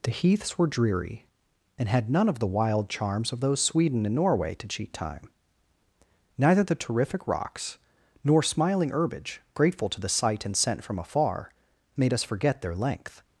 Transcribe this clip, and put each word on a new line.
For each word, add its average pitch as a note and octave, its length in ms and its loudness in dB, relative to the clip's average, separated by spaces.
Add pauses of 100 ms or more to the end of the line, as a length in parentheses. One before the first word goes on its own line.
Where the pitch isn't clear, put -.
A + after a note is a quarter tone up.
The B2 80 -2
heaths - 460 0
were E3+ 100 2
dreary, A2+ 600 0 (500)
and B2 100 -2
had A2+ 220 2
none F3+ 180 4
of D3 120 -2
the A2 80 2
wild G#2+ 420 0
charms G#2+ 420 -2
of A#2 80 -8
those C3+ 220 0
Sweden C#3+ 440 2
and G#2 100 0
Norway A#2+ 400 0
to - 120 -14
cheat - 260 -10
time; D2+ 360 -10 (1080)
neither F3+ 260 6
the F3 120 0
terrific B2 520 -2
rocks, - 500 -6 (460)
nor D3+ 180 6
smiling E3+ 480 0
herbage - 520 -4 (120)
grateful C#3+ 360 2
to - 120 -6
the - 80 -4
sight A2 360 0
and G2+ 100 -4
scent - 280 0
from G2+ 140 -6
afar, A2 540 -2 (440)
made B2+ 180 2
us A#2+ 100 -2
forget B2 380 0
their E2+ 140 -4
length. - 460 -6 (180)